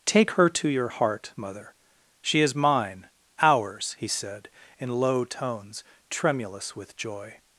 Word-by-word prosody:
"Take 215 +1 +6
her 180 -3 +6
to 160 -2 0
your 130 -4 0
heart, 105 -1 -2
mother; 100 +1 -12 0.5
she 155 - +3
is 145 -3 +3
mine 130 -11 +1 0.3
ours!" - - +3
he - - -7
said, - - -5 0.3
in 130 - -7
low 125 0 +1
tones 115 -6 -7 0.3
tremulous 115 - -2
with 100 -1 -15
joy. 105 -1 -10
120 Hz, 140 wpm, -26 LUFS, 105-145 Hz, 0.5 s, Take